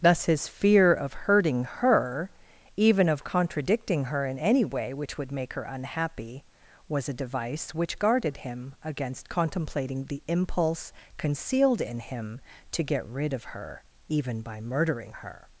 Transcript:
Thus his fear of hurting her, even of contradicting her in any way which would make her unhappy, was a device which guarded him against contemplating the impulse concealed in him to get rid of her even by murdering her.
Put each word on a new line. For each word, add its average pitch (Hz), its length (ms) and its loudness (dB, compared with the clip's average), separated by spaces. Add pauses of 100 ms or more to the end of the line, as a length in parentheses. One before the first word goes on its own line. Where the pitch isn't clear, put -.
Thus 170 240 6
his 156 220 2
fear 202 440 6
of 139 220 0
hurting 160 520 2 (140)
her, 147 520 2 (440)
even 202 320 6
of 151 160 0
contradicting 165 800 0
her 139 200 -2
in 131 140 -6
any 214 260 4
way 123 280 -4
which 143 240 -6
would 135 140 -6
make 135 220 -6
her 127 100 -6
unhappy, 131 800 -6 (460)
was 143 180 -2
a 143 60 -4
device 123 600 -6
which 165 260 -4
guarded 214 380 2
him 127 360 -8 (100)
against 139 460 -6
contemplating 143 760 -2
the 143 220 -8
impulse 170 640 0 (260)
concealed 254 640 2
in 120 180 -4
him 117 420 -8 (300)
to - 120 -2
get 135 240 -2
rid 139 260 -2
of 165 120 -6
her 87 380 -12 (260)
even 127 320 0
by 110 180 -10
murdering 120 640 -2
her. - 260 -14 (120)